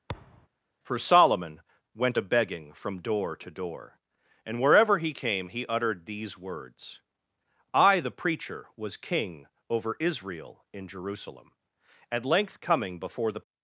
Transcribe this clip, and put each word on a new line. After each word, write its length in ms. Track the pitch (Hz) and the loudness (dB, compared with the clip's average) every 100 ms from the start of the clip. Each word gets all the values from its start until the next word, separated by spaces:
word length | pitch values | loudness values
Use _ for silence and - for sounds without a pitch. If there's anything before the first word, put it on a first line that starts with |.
| _ - - - _ _ _ _ | _ -12 -12 -20 _ _ _ _
For 160 | - 120 | -6 -4
Solomon 640 | - 175 160 101 85 78 _ _ _ | 6 8 8 6 -2 -12 _ _ _
went 240 | 107 123 | 0 2
a 60 | 120 | 2
begging 520 | 95 123 101 85 73 | 2 2 2 -4 -10
from 280 | - 107 92 | -10 -8 -6
door 340 | 82 107 90 | -2 -2 -2
to 160 | 80 90 | -6 -12
door; 480 | 80 90 73 53 _ _ _ _ _ | -8 -6 -8 -14 _ _ _ _ _
and 160 | - 117 | -8 0
wherever 360 | 135 175 220 190 | 6 6 6 2
he 140 | 160 | 0
came 380 | 143 123 98 90 | -4 -4 -4 -4
he 180 | 117 123 | -8 -4
uttered 380 | 117 117 95 | -2 -2 -4
these 320 | 85 104 107 92 | -8 -10 -10 -10
words; 640 | 92 82 64 _ - - _ _ _ _ _ _ _ | -10 -10 -12 _ -20 -20 _ _ _ _ _ _ _
"I, 260 | 139 190 196 | 4 4 4
the 160 | 127 | -2
preacher, 540 | - 175 165 - 76 - - | -4 -4 -4 -8 -12 -14 -10
was 180 | 107 | -8
king 520 | - - 175 104 78 69 _ _ | -8 -4 -4 -4 -8 -18 _ _
over 280 | 117 110 110 | -2 -2 -2
Israel 640 | 165 139 95 82 67 - _ | -4 -4 -8 -10 -12 -18 _
in 160 | 101 95 | -14 -12
Jerusalem." 640 | 95 95 101 - 64 - _ _ _ _ _ _ | -8 -8 -8 -10 -16 -20 _ _ _ _ _ _
At 140 | 120 | -4
length 380 | 127 175 208 - | 0 0 0 -10
coming 360 | - 156 98 87 | -2 0 0 -6
before 360 | 92 - 113 | -10 -4 -4
the 80 | 90 _ _ | -4 _ _